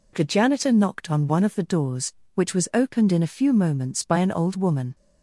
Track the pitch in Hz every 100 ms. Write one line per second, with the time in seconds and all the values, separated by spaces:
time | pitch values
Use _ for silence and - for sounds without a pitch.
0 | _ - 147 196 247 277 277 226 196 -
1 | - 151 143 160 208 - 175 175 139 127
2 | - - - - 180 185 165 226 262 240
3 | 214 175 165 - 277 233 170 139 127 -
4 | - 170 185 180 170 190 185 143 123 -
5 | _ _